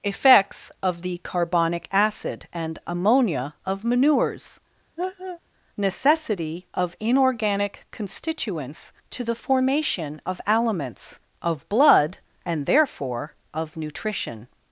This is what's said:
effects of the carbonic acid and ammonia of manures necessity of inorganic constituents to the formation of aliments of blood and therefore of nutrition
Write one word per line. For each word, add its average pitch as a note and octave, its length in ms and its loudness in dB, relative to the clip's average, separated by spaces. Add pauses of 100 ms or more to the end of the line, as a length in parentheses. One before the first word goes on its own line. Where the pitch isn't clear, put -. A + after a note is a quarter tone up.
effects G3+ 680 4 (100)
of F3 220 -2
the F3+ 160 -4
carbonic E3+ 720 0
acid G3 600 -2
and D#3+ 360 -6
ammonia F3 640 2 (140)
of G3 160 -4
manures A#3+ 760 0 (1160)
necessity F#3+ 960 0
of F3+ 260 -2
inorganic A3 920 0
constituents F3+ 1000 -6 (200)
to - 120 -6
the A3+ 120 -2
formation C4 920 0
of F3+ 220 -4
aliments G#3 720 -2 (240)
of E3 260 -4
blood G3+ 500 4 (240)
and D#3+ 220 -2
therefore C#3+ 680 0 (180)
of D#3+ 240 -6
nutrition D3+ 680 -6 (240)